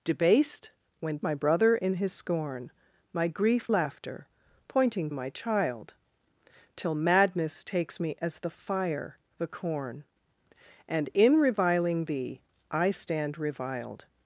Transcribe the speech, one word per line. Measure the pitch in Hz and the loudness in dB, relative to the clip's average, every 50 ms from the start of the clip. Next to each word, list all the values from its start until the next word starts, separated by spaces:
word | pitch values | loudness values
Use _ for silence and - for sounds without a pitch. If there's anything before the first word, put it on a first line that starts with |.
| _ | _
Debased, | - 156 - 170 170 202 269 294 - - - - - _ _ _ _ _ _ | -2 0 2 6 6 6 6 4 0 -4 -14 -18 -20 _ _ _ _ _ _
when | - 156 151 147 - | -6 -6 -4 -2 -2
my | 170 151 | -4 -2
brother | 143 - 147 160 175 220 226 233 | 0 2 2 4 4 4 4 4
in | - - 190 190 | 2 0 -2 -2
his | 175 202 190 | 0 -2 -4
scorn | - - - - 175 160 156 147 131 123 123 147 _ _ _ _ _ _ _ _ - | -4 -6 -4 -4 -2 -2 -2 -4 -6 -8 -10 -12 _ _ _ _ _ _ _ _ -2
My | 175 165 175 | -2 -2 -2
grief | 160 - 202 220 240 240 - | 0 0 2 2 2 2 0
laughter, | - 220 185 156 143 - - - 127 123 - - _ _ _ _ _ _ _ _ - | 0 0 0 0 -2 -4 -10 -12 -10 -10 -12 -14 _ _ _ _ _ _ _ _ -2
pointing | - 269 262 247 - 202 160 147 | 2 2 2 2 2 -2 -4 -4
my | 151 135 127 135 | -4 -4 -6 -6
child; | - - - 233 220 208 180 131 123 113 104 - - _ _ _ _ _ _ _ _ _ _ - _ - _ _ _ | -8 -8 -4 -2 0 0 0 0 -2 -6 -12 -18 -20 _ _ _ _ _ _ _ _ _ _ -20 _ -20 _ _ _
Till | - - 170 156 | -6 -4 -2 -2
madness | 151 156 170 180 190 196 196 185 180 160 156 - - - | 0 2 4 6 6 6 4 2 -2 -4 -4 -6 -10 -12
takes | - - 175 165 - - - | -4 -2 -2 -2 -2 -4 -6
me | 170 160 151 _ | -4 -4 -4 _
as | - 170 - - | -6 -6 -6 -6
the | - 165 | -10 -10
fire | - _ - - 196 190 190 175 151 135 - - - _ _ _ _ _ | -10 _ -6 -4 -4 -2 -2 -2 -2 -4 -6 -10 -14 _ _ _ _ _
the | 170 | -8
corn | 160 - - - 170 156 147 139 127 117 143 151 _ _ _ _ _ _ _ _ _ _ _ - - - _ _ | -8 -6 -8 -6 -4 -4 -4 -6 -8 -10 -12 -16 _ _ _ _ _ _ _ _ _ _ _ -20 -20 -20 _ _
And, | - - 160 147 - _ | -4 -2 -2 -2 0 _
in | 196 214 247 294 320 | 6 6 6 8 6
reviling | 294 262 214 - 185 175 175 175 175 175 170 165 160 | 4 4 2 2 2 2 4 2 2 0 0 -2 -2
thee, | 160 151 135 127 123 - - _ _ _ _ _ _ | -2 -2 -4 -4 -6 -8 -12 _ _ _ _ _ _
I | - 156 175 196 | -2 0 0 0
stand | 196 - - - 165 156 151 147 147 160 | 0 -2 -4 -4 -4 -2 -2 -4 -4 -4
reviled. | 151 151 139 - 131 131 131 123 117 117 110 - - _ _ _ _ | -6 -6 -4 -4 -6 -6 -6 -6 -8 -8 -12 -14 -16 _ _ _ _